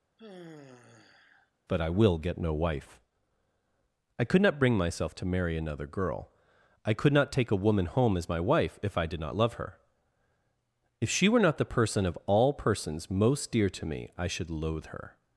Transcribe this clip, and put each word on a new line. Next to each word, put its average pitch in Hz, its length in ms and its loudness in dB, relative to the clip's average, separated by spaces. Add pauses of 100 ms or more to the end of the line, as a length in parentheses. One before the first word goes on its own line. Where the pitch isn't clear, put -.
(1700)
But 90 140 -2
I 82 80 -2
will 90 280 4
get 82 200 -4
no 82 160 -2
wife. 78 460 -4 (1160)
I 127 60 0
could 185 180 4
not 180 160 2
bring 123 180 4
myself 85 400 -2
to - 100 -8
marry 90 300 0
another 73 300 -4
girl, 71 440 -6 (540)
I 110 100 0
could 147 180 2
not 143 200 2
take 127 180 0
a 107 60 2
woman 98 280 2
home 107 320 2
as 85 140 -4
my 85 100 -2
wife 104 420 0
if 101 140 -4
I 85 100 0
did 80 140 -6
not 73 160 -6
love 113 180 0
her. - 240 -10 (1200)
If 113 80 -2
she - 180 2
were 240 100 4
not 180 200 4
the 120 80 0
person 107 400 0
of 87 200 -2
all 117 280 4
persons 85 560 -4
most 110 420 2
dear 104 160 2
to - 160 -6
me, 65 320 -6
I 90 100 -2
should 82 240 -6
loathe 80 360 -4
her.' - 320 -14 (180)